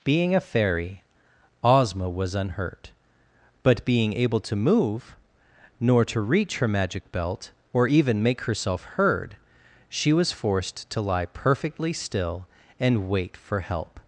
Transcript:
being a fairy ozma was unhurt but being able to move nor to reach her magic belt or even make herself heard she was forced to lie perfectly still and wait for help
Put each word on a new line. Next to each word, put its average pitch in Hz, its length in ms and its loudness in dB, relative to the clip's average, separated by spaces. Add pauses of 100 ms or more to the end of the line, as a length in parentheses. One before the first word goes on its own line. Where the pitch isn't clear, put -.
being 175 300 2
a 185 80 2
fairy 92 580 -2 (640)
ozma 110 460 2
was 90 240 -4
unhurt 95 560 -6 (720)
but 123 240 4
being 113 280 2
able 117 280 0
to - 160 -4
move 123 640 0 (640)
nor 120 240 4
to - 160 -2
reach 160 380 -2
her 117 100 0
magic 98 420 -2
belt 87 400 -6 (220)
or 123 160 4
even 131 340 4
make 123 200 0
herself 98 400 -4 (120)
heard 98 400 0 (540)
she - 240 0
was 170 180 2
forced - 600 -4
to 113 100 -4
lie 92 240 -2
perfectly 156 720 -4
still 90 520 -6 (340)
and 120 280 2
wait 92 320 -2
for 101 200 -4
help 85 480 -6